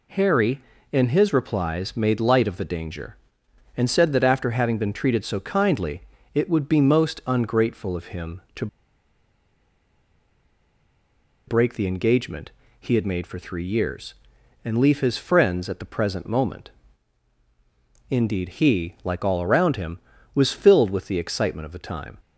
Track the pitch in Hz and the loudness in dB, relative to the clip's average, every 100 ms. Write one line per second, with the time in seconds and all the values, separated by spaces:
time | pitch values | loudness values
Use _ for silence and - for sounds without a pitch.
0 | _ - 196 143 110 139 _ _ _ 139 | _ 0 2 4 2 -2 _ _ _ 0
1 | 127 156 208 135 - 104 85 82 95 - | 2 4 4 2 0 -2 -2 -4 -6 -2
2 | 107 107 113 127 104 87 82 82 80 78 | 0 2 4 4 2 -2 -6 -6 -6 -10
3 | 60 - _ _ _ _ _ - 123 - | -14 -16 _ _ _ _ _ -4 0 2
4 | 165 131 127 131 123 113 117 110 104 104 | 2 4 2 2 0 0 0 0 -2 -2
5 | 139 113 - 101 - 196 202 123 82 73 | 0 0 -2 -6 -2 0 0 0 -2 -6
6 | - _ _ 147 151 160 139 156 135 156 | -14 _ _ -4 0 -2 2 2 4 4
7 | 160 - - 127 113 113 113 - 101 87 | 2 -4 -4 -2 0 2 0 -2 -6 -6
8 | - 87 82 90 _ - 107 _ _ _ | -8 -10 -8 -12 _ -10 -10 _ _ _
9 | _ _ _ _ _ _ _ _ _ _ | _ _ _ _ _ _ _ _ _ _
10 | _ _ _ _ _ _ _ _ _ _ | _ _ _ _ _ _ _ _ _ _
11 | _ _ _ _ - 117 120 - 95 92 | _ _ _ _ -2 2 2 0 -2 0
12 | 113 127 - 80 - _ _ _ - 117 | 2 2 0 -12 -14 _ _ _ -2 0
13 | 98 87 87 90 - 87 87 110 82 62 | 0 -4 -6 -12 -10 -8 -4 -2 -2 -6
14 | - - _ _ _ _ 117 113 143 139 | -16 -20 _ _ _ _ -4 2 2 2
15 | 127 - - 175 110 90 90 90 - - | -2 -4 0 2 2 0 -6 -10 -8 -4
16 | 104 90 - 117 120 - - _ _ _ | -2 -4 -4 -2 -2 -6 -18 _ _ _
17 | _ _ _ _ _ _ _ _ _ _ | _ _ _ _ _ _ _ _ _ _
18 | _ 127 113 101 87 - 156 101 85 - | _ 0 0 0 -4 0 2 2 -2 -8
19 | 92 90 98 90 87 139 180 107 82 82 | -6 -2 -2 -2 2 2 2 -2 -8 -10
20 | _ _ _ 139 131 - 202 185 104 95 | _ _ _ 0 0 4 6 6 4 -2
21 | - 90 82 - 107 - 78 85 - 82 | -4 -4 -4 -4 -4 -4 -12 -14 -10 -10
22 | - - _ | -10 -18 _